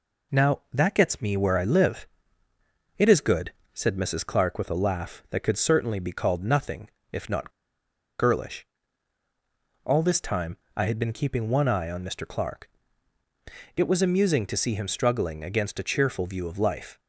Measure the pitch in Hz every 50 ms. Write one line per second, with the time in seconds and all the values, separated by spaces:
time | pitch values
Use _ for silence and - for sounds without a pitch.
0 | _ _ _ _ _ _ 139 139 139 143 147 - _ _ - 127 151 202 - -
1 | 190 - - - 117 104 101 98 98 95 92 90 90 104 147 190 180 101 107 -
2 | - - _ _ _ _ _ _ _ _ _ _ _ _ _ _ _ _ _ -
3 | - 220 208 151 - - 92 80 90 - _ _ _ _ _ - - 113 98 95
4 | 95 - - 80 - - - 110 92 87 - - 98 - 85 87 98 101 95 87
5 | - - - - _ _ - 95 - - 104 - - - 160 - - 117 107 98
6 | 90 92 - - - 101 90 87 92 110 139 143 - - 78 - 107 - _ _
7 | _ _ - 104 - - 98 78 - - _ _ _ _ _ _ _ _ _ _
8 | _ _ _ - 123 120 113 69 - - - - - _ _ _ _ _ _ _
9 | _ _ _ _ _ _ _ _ _ _ _ _ _ _ _ _ _ - 135 156
10 | 160 175 170 - - - 107 90 85 82 87 _ _ _ _ - 101 104 117 110
11 | 117 117 110 - 143 135 - 123 110 110 120 139 147 131 107 92 82 85 87 90
12 | 90 90 - - - _ - - 92 - - - - _ _ _ _ _ _ _
13 | _ _ _ _ _ _ _ _ _ - - - - - _ - 175 - 185 170
14 | 190 180 180 190 208 190 160 123 101 - - - - 123 110 98 104 92 - -
15 | 127 120 123 120 95 82 78 78 78 85 104 113 104 101 - - 92 - - 143
16 | 139 131 - - 92 87 92 92 87 85 85 98 107 101 80 65 - - - _
17 | _